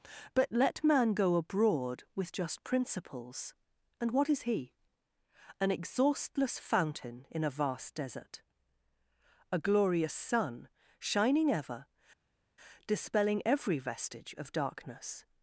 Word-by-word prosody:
But 260 - +3
let 245 +6 +2
man 270 -8 +6
go 190 -4 +3
abroad 165 - +1
with 190 -2 -3
just 175 -3 -4
principles, 155 - -3 0.5
and 235 -1 0
what 285 +3 +3
is 290 -2 +2
he? 215 - -2 0.9
An 195 0 +3
exhaustless 265 +8 +1
fountain 145 - -1
in 160 -1 -2
a 150 - +1
vast 135 -2 -3
desert! 135 -6 -8 1.1
A 180 - +2
glorious 185 -4 +3
sun, 195 - -1 0.3
shining 275 +9 +3
ever, - - -3 1.0
dispelling 210 -1 +1
every 225 - +2
vestige 130 - -6
of - - -11
darkness. - - -5
200 Hz, 115 wpm, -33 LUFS, 155-240 Hz, 1.1 s, man